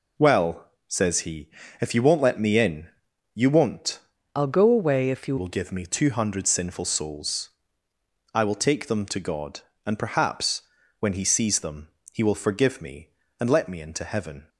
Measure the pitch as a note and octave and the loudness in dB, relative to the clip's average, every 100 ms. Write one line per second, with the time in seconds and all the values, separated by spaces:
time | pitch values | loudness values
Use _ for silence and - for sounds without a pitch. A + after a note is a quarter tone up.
0 | _ _ D3 A2+ E2+ E2+ - _ _ - | _ _ 6 6 2 -4 -16 _ _ 0
1 | F2+ E2 F2 D#2+ D2 - - - A#2+ A#2 | 0 0 -6 -10 -14 -20 -20 -8 -2 2
2 | C3 E3 B2+ - G#2+ G#2+ G#2+ D2+ D#2+ _ | 4 4 2 2 2 4 2 -2 -14 _
3 | _ _ _ G#2+ C3 D#3 B2 - - - | _ _ _ 0 4 4 4 -2 -8 -8
4 | _ _ _ C#3+ C#3+ F3 G#3+ A#3+ D#3+ C3+ | _ _ _ -4 0 4 4 4 2 0
5 | C3 C3 - C3+ F2+ G2 F2 F#2 F2 - | 0 -2 -4 -4 -4 -4 -4 -8 -6 0
6 | D3 A#2 G#2+ G2 F#2 - F2+ - F2+ - | 0 2 -2 -2 -2 -2 -4 -6 -4 -4
7 | D#2 D2 D2+ - - _ _ _ _ _ | -4 -8 -6 -8 -10 _ _ _ _ _
8 | _ _ _ A2+ G#2+ G#2 - D3 - A2 | _ _ _ 0 0 2 0 0 -2 -4
9 | G2 G2+ F2+ D#2 D2 - _ _ - G#2+ | -2 -6 -4 -6 -6 -12 _ _ -6 -4
10 | A2 - C#3+ - - - _ _ _ _ | -2 0 0 -2 -6 -6 _ _ _ _
11 | G#2+ F#2+ F#2 - A2+ - E2 D2+ D#2+ _ | -4 -2 -2 0 0 0 -4 -10 -16 _
12 | _ - G#2+ G2+ A2 G2 C3 - D2 C#2+ | _ 0 0 2 -2 2 0 0 -14 -14
13 | - _ _ _ A#2+ D#3 - F2 D2+ E2 | -20 _ _ _ 0 0 0 -10 -10 -10
14 | - G#2+ E2+ C#2+ - | -6 -6 -6 -16 -18